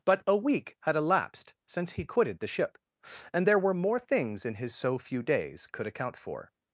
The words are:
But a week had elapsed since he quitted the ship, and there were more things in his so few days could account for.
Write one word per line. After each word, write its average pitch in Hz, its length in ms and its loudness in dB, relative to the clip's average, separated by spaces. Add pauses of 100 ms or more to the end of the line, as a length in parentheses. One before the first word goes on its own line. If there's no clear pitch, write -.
But 190 220 4
a 196 100 6
week 220 480 0
had 156 120 2
elapsed 156 600 0 (120)
since 175 240 -6
he 170 140 -6
quitted 135 340 0
the 107 80 -6
ship, - 320 -2 (540)
and 180 120 2
there 208 140 6
were 190 160 2
more 196 240 0
things 123 460 -2
in 110 100 -4
his 117 180 -6
so 127 280 -2
few 127 240 -4
days 82 440 -2
could - 220 -8
account 123 300 -8
for. - 340 -12 (220)